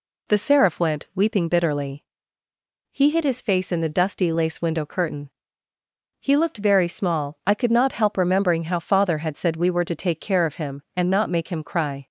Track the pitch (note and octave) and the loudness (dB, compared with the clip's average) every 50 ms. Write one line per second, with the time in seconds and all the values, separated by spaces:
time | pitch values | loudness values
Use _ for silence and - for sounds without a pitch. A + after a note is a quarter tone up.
0 | _ _ _ _ _ _ G#3+ G3+ - - C#4+ D4 A#3 F3 - - F3 D#3+ D3+ D3 | _ _ _ _ _ _ -2 -2 2 2 4 4 4 2 2 0 -2 -2 -2 -4
1 | - _ _ F#3 G3+ G#3+ - F#3+ E3+ D#3+ F3 F3 F3+ D#3 D3 C#3+ C#3+ C#3 C3+ C#3 | -8 _ _ 0 0 2 2 0 0 0 0 0 0 0 -2 -2 -4 -6 -8 -12
2 | _ _ _ _ _ _ _ _ _ _ _ _ _ _ _ _ _ _ _ - | _ _ _ _ _ _ _ _ _ _ _ _ _ _ _ _ _ _ _ 2
3 | C4+ D4 D4+ E4 D#4 C#4+ A#3+ - - - F#3+ F#3 F#3 - F3+ E3 E3 D#3 D#3 F3+ | 2 2 2 2 0 0 -2 -2 -2 0 0 0 0 -2 -2 -2 -2 0 2 0
4 | F3+ G3 - - F3+ E3+ D#3+ E3 D#3+ D#3+ - - - E3 D#3+ D#3 D3+ _ - - | 0 0 0 0 0 0 2 0 0 0 -2 -2 -2 -2 0 -2 -4 _ -2 -2
5 | F3 D3+ D3+ C#3+ D3 C#3 _ _ _ _ _ _ _ _ _ _ _ _ _ _ | -2 -2 -2 -8 -10 -12 _ _ _ _ _ _ _ _ _ _ _ _ _ _
6 | _ _ _ _ _ - C#4 D4 E4 D#4+ _ - G3 G#3 G3+ F#3+ F3 F3 - - | _ _ _ _ _ 0 2 2 2 -2 _ -2 0 2 4 4 2 0 -2 -4
7 | G3+ F3+ E3+ D#3 D3 C#3+ D3+ _ _ - G#3 - - A3 A3+ A#3 B3+ C4+ - - | -2 -2 0 -2 -2 -4 -8 _ _ -2 0 0 0 2 2 2 2 0 0 0
8 | A3+ G3+ _ G3 F3+ F3 F#3 G3 G3 F#3 E3+ E3 E3 D#3+ F3+ E3+ - - G#3 F#3+ | -2 0 _ 0 0 2 2 2 2 0 0 0 -2 -4 -4 -4 -2 0 0 2
9 | G3+ F#3+ D#3+ D3 D#3+ D#3+ D3+ - - E3+ D#3+ D#3+ F3 F#3 E3+ F3 F3 - E3+ - | 2 0 0 -2 -4 -6 -6 -2 -2 -2 0 0 -2 0 2 0 -2 -2 -4 -2
10 | - F3+ E3 _ - - G3 F3+ E3+ D#3 - - D#3 C#3 C#3 C#3+ _ _ _ F#3 | -2 -2 -2 _ -2 -2 0 2 0 0 -2 -4 -6 -6 -6 -10 _ _ _ -2
11 | F3 F3+ F#3+ G3 G#3+ - F3+ E3+ E3 - F3+ D#3+ D3+ - - F3 D#3 C#3+ C#3 C#3 | 0 2 2 0 0 0 -2 -2 -2 -2 -6 -6 -6 -4 -2 -2 -2 -2 -4 -8
12 | C#3 _ | -10 _